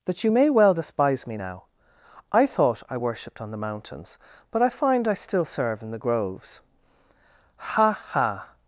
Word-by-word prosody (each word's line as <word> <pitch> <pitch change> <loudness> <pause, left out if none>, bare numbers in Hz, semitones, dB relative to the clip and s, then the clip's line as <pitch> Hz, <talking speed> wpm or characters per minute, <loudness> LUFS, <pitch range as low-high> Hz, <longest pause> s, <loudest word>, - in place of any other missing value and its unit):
That 180 0 -4
you 220 - +3
may 255 +7 +5
well 215 -8 +7
despise 145 -6 -1
me 110 -2 -8
now! 95 -2 -9 0.7
I - - +6
thought - - +1
I 130 - -5
worshipped 120 -2 -6
on 110 -1 -10
the 110 - -9
mountains, 105 0 -9 0.3
but 225 - -1
I 250 - +5
find 255 -2 +1
I 210 - +3
still 190 -2 +1
serve 115 -7 -2
in 110 - -11
the 115 - -8
groves! 110 -5 -4 0.9
Ha! 220 0 +2
ha!" - - -3
135 Hz, 175 wpm, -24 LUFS, -, 0.9 s, well